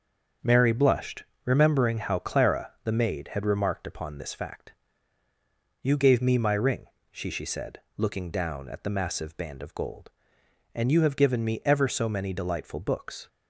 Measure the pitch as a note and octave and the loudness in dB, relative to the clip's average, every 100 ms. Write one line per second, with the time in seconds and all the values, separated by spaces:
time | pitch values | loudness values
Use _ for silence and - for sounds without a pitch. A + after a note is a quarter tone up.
0 | _ _ _ _ A#2+ A#2+ B2 A2+ C#3 D#2 | _ _ _ _ 2 4 4 4 4 2
1 | - - - _ - C3+ D#3 C#3+ A#2+ A2+ | -4 -14 -18 _ 0 4 4 4 2 0
2 | - F#2 - C#3 A#2 C#2 - _ - A2+ | -2 -2 0 2 4 2 -4 _ -2 0
3 | A2+ D2 D2 - G#2 G2+ G2 E2 - - | 0 -2 -6 -4 0 0 0 -2 -10 -8
4 | D#2 C#2+ - - F2+ - - _ _ _ | -10 -8 -12 -10 -10 -10 -20 _ _ _
5 | _ _ _ _ _ _ _ _ C3 C#3+ | _ _ _ _ _ _ _ _ -2 4
6 | C#3 A#2+ B2+ B2 A2 G#2 B2 A#2 - _ | 6 6 4 2 2 2 0 -2 -10 _
7 | _ - F#2 - D2 C#2+ - - _ - | _ -10 -8 -8 -8 -8 -8 -14 _ -4
8 | G#2 G2 F2+ F#2 E2+ C#2+ C2+ - G#2 G2+ | -4 -2 -6 -4 -4 -6 -10 -8 -4 -2
9 | F2+ - D#2 - E2 C#2 D2 - C#2 - | -4 -4 -8 -8 -10 -8 -10 -6 -6 -8
10 | - _ _ _ _ _ _ - A#2+ D#3+ | -20 _ _ _ _ _ _ -2 2 4
11 | D#3 C3+ C3+ A#2+ A2+ A2+ - C#3+ C3+ - | 2 4 2 2 -2 -2 0 2 0 0
12 | A2+ G#2 G2 F2+ F2+ E2+ - D2+ G2+ A#2+ | -2 -2 -4 -4 -2 -4 -6 -6 -4 -4
13 | - - - _ | -6 -16 -18 _